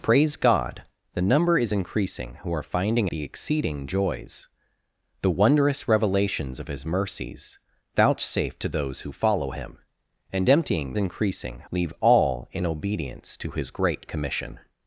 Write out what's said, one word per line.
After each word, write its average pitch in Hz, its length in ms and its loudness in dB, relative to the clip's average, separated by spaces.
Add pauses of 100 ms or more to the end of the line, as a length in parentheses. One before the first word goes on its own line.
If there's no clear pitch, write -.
Praise 143 340 4
GOD, 73 460 2 (320)
the 95 80 -2
number 156 380 2
is 107 140 0
increasing 95 720 -2
who 85 120 -2
are 76 80 0
finding 101 480 0
the 78 140 -4
exceeding 76 640 -2
joys, 87 600 -2 (760)
the 95 100 4
wondrous 139 560 4
revelations 98 720 2
of 73 80 -8
His - 180 -6
mercies, 80 720 -4 (380)
vouchsafed 107 640 2
to 92 80 -4
those 71 340 -2
who 71 100 -8
follow 87 380 0
Him, 60 300 -10 (520)
and 92 160 2
emptying 95 500 2
increasing, 95 760 -2
leave 87 300 0
all 82 500 2
in 92 140 -2
obedience 80 720 -4
to 80 140 -6
His 71 180 -4
great 90 360 -2
commission. 71 540 -4 (260)